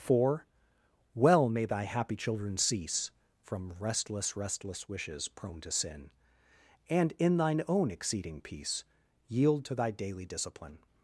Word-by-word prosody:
Four, 135 +4 +4 0.7
"Well 150 +3 +8
may 115 0 +1
Thy 105 -1 -2
happy 115 +2 -2
children 105 -3 -4
cease 95 -5 +2 0.3
From 95 -4 -8
restless 105 0 -2
restless 100 -2 -5
wishes, 95 -3 -5
prone 85 -6 -12
to 80 - -12
sin. 75 -3 -1 0.8
And 165 0 +4
in 175 +1 +5
Thine 155 -1 +3
own 185 +2 +3
exceeding 85 - -4
peace. 70 0 -4 0.4
Yield 140 +4 +3
to 135 - -5
Thy 120 -3 0
daily 95 -3 -8
discipline. 90 - -7
110 Hz, 135 wpm, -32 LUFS, 95-140 Hz, 0.8 s, Well